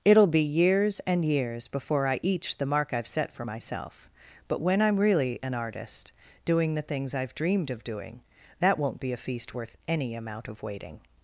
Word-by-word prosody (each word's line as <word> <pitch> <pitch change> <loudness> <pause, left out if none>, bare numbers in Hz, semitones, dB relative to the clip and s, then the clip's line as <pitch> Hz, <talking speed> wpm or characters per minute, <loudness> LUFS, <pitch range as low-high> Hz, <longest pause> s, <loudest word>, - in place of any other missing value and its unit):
It'll 210 0 +9
be 160 -2 +4
years 185 +7 +4
and 180 -2 +2
years 125 -6 0
before 140 0 -1
I 130 -1 +1
each 185 -1 -1
the 140 - -2
mark 150 +1 0
I've 120 -3 -2
set - - +2
for - - -9
myself, - - -3 0.4
but - - -2
when 185 +4 +3
I'm 215 -1 +4
really 170 -12 +3
an 130 0 -4
artist, 115 -2 -4 0.3
doing 165 -2 +2
the 150 - -2
things 135 -2 -4
I've 130 -2 -3
dreamed 170 -2 0
of 120 -2 -7
doing, 115 +2 -8 0.4
that 190 0 +5
won't 140 -3 -2
be 130 -1 -4
a 125 - -4
feast 120 -1 -3
worth 115 -2 -8
any 145 -8 -1
amount 115 0 -9
of 105 0 -12
waiting.' 105 -2 -9
140 Hz, 200 wpm, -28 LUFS, 120-170 Hz, 0.4 s, It'll